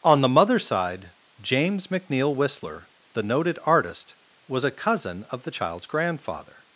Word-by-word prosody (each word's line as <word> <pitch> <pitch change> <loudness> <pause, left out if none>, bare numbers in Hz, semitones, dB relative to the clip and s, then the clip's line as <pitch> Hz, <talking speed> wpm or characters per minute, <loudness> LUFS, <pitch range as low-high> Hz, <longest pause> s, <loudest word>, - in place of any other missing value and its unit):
On 155 -4 +7
the 130 - +6
mother's 200 - +6
side 90 0 -3 0.3
James 160 - +1
McNeill 150 -7 0
Whistler, 140 +1 -3 0.2
the - - -1
noted 150 +11 0
artist, - - +2 0.3
was 130 +1 -1
a 140 - +2
cousin 105 - -2
of 130 -1 -7
the - - -8
child's 85 +1 -6
grandfather. 160 0 -4
140 Hz, 150 wpm, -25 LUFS, 110-170 Hz, 0.3 s, On